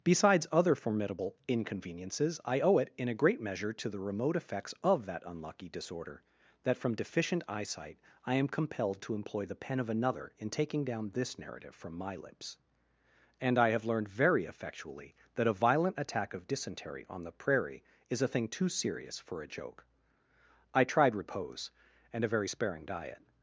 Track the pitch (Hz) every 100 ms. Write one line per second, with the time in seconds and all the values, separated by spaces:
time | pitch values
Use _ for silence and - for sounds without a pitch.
0 | - 175 202 190 - 160 175 135 117 107
1 | 101 92 98 - - 117 107 98 90 85
2 | 95 - 151 165 - 131 170 180 131 -
3 | 123 110 156 240 107 92 104 110 117 98
4 | 98 101 131 170 - 98 - - 180 175
5 | 95 87 85 85 78 - 90 87 - 85
6 | 80 73 _ _ _ _ 131 123 127 113
7 | 104 - 160 175 - 104 104 - 78 -
8 | _ _ - 131 139 - 156 - 104 98
9 | - 107 101 107 98 101 - 131 113 113
10 | 127 - - _ 107 - 151 147 131 113
11 | 104 104 127 - 73 60 71 - 82 85
12 | 95 90 67 - - - _ _ _ _
13 | _ _ _ _ 131 120 117 113 113 113
14 | 104 101 156 147 78 - 76 - 78 71
15 | 71 _ _ - 117 95 117 143 180 -
16 | 147 113 101 95 90 135 - 87 80 67
17 | - 92 85 _ - 131 78 65 _ _
18 | _ 120 131 131 113 - 185 - 120 -
19 | 64 - - 80 73 - 64 - _ _
20 | _ _ _ _ _ _ _ 131 127 -
21 | 139 104 85 104 76 65 - _ _ _
22 | _ 117 113 110 98 - 110 80 73 90
23 | 73 - _ _